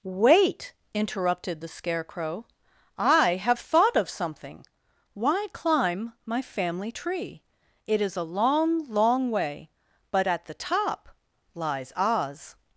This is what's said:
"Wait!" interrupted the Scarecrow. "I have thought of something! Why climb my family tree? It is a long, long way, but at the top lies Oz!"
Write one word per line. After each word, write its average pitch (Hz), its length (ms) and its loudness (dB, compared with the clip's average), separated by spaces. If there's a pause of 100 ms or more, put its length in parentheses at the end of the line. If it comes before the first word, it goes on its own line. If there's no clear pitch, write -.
"Wait!" 233 680 4 (200)
interrupted 180 680 -2
the 165 80 -10
Scarecrow. 165 760 -6 (520)
"I 233 380 4
have 220 240 0
thought 392 380 2
of 196 120 2
something! 151 560 -8 (500)
Why 330 380 -2
climb 226 600 0 (120)
my 233 180 -4
family 185 500 -4
tree? 320 500 -6 (440)
It 214 140 2
is 202 160 -2
a 180 60 -2
long, 285 680 2
long 240 420 2
way, 160 400 -4 (400)
but 190 160 2
at 175 200 -2
the 156 80 -12
top - 540 -4 (460)
lies 147 420 -4
Oz!" 170 580 -2 (240)